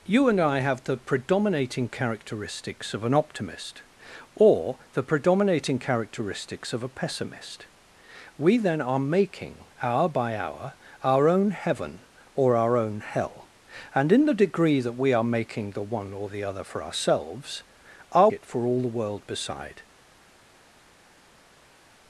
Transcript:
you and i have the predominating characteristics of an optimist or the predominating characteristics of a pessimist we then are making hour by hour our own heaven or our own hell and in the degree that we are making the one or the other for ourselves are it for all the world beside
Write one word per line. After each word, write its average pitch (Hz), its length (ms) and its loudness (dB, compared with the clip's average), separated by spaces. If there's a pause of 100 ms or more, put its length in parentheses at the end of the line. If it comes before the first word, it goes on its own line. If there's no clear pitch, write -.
you 254 240 4
and 208 140 4
i 139 200 2
have 131 240 -2
the 131 120 0
predominating 143 880 0
characteristics - 1080 -6
of 101 80 -6
an 117 100 0
optimist - 720 -4 (500)
or 127 460 4 (140)
the 135 100 -2
predominating 170 720 2
characteristics 110 960 -6
of 117 80 -4
a 127 80 -8
pessimist - 800 -10 (680)
we 180 220 4
then 170 240 2
are 127 160 0
making 151 680 -2 (120)
hour 127 300 0
by 120 260 -2
hour 87 380 -8 (300)
our 139 260 4
own 196 220 4
heaven 101 540 -6 (280)
or 127 240 4
our 117 200 2
own 107 240 -2
hell - 500 -6 (420)
and 143 180 2
in 262 140 6
the 302 80 2
degree 165 480 2
that 120 160 -4
we 131 160 2
are 117 240 2
making 110 340 -4
the 104 120 -6
one 101 320 -6
or 101 140 -8
the 101 140 -8
other 95 200 -6
for - 180 -8
ourselves 90 840 -4 (480)
are 196 200 8
it 202 140 -10
for 120 200 -2
all 123 140 2
the 127 80 -2
world 104 380 -4
beside 73 560 -10 (2250)